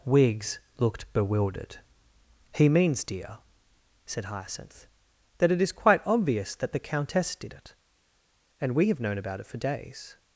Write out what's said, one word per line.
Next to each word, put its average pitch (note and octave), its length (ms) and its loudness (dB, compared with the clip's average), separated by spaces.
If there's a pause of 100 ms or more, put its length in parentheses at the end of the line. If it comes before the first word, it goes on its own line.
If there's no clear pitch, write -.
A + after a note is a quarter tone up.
Wiggs B2 540 4 (180)
looked - 360 -2
bewildered. G2+ 640 0 (760)
"He D3+ 140 6
means, D#3+ 340 2
dear," G2 360 -10 (640)
said - 200 -8
Hyacinth, - 640 -12 (520)
"that F3 120 6
it F3+ 100 2
is F#3+ 100 0
quite - 340 2
obvious D#3 500 0
that - 160 -6
the C#3+ 80 -4
Countess - 560 -4
did - 180 -14
it, - 240 -20 (840)
and B2+ 140 -2
we F3 140 4
have D#3+ 100 0
known G#2 180 -2
about G2 240 -8
it - 60 -14
for - 100 -12
days." - 600 -8 (180)